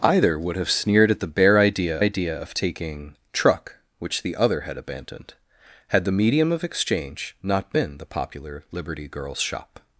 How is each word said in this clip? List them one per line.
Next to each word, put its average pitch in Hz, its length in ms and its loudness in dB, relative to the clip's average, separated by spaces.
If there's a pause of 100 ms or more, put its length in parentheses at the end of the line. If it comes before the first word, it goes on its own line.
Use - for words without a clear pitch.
Either 123 360 4
would 85 160 -2
have 90 160 -2
sneered 107 400 4
at 104 80 2
the 95 80 -4
bare 98 320 6
idea 95 440 2
idea 85 440 0
of 85 140 -12
taking 78 640 -6 (160)
"truck" - 420 2 (240)
which - 240 -6
the 90 140 -4
other 98 240 2
had 71 160 -8
abandoned, - 560 -12 (560)
had 92 160 2
the 95 80 0
medium 135 400 2
of 165 100 -4
exchange 80 800 -6
not 98 300 -2
been 76 240 -2
the 76 80 -12
popular 73 680 -8
Liberty 76 380 -8
Girls' 69 340 -6
Shop. - 400 -8 (200)